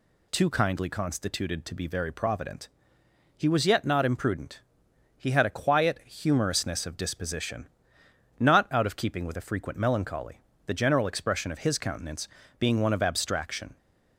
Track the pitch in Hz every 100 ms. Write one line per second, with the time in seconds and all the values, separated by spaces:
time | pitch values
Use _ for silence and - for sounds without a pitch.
0 | _ _ _ - 185 - 101 90 92 -
1 | 92 - 95 - 95 85 - 90 87 92
2 | 82 - 113 101 - - - _ _ _
3 | _ _ _ _ 151 165 165 180 139 143
4 | 131 123 120 85 71 - _ _ _ _
5 | _ _ 135 139 107 - - 147 165 -
6 | - - 156 139 101 87 90 85 87 82
7 | 90 - 82 85 - 60 - _ _ _
8 | _ _ _ _ 123 175 - 123 104 -
9 | 104 90 87 82 - 101 - 92 113 120
10 | 87 78 58 - _ _ - 95 123 147
11 | 101 - - 95 92 82 156 147 - 62
12 | 78 78 - - - _ 120 113 110 104
13 | 92 85 - 85 80 - - - _ _
14 | _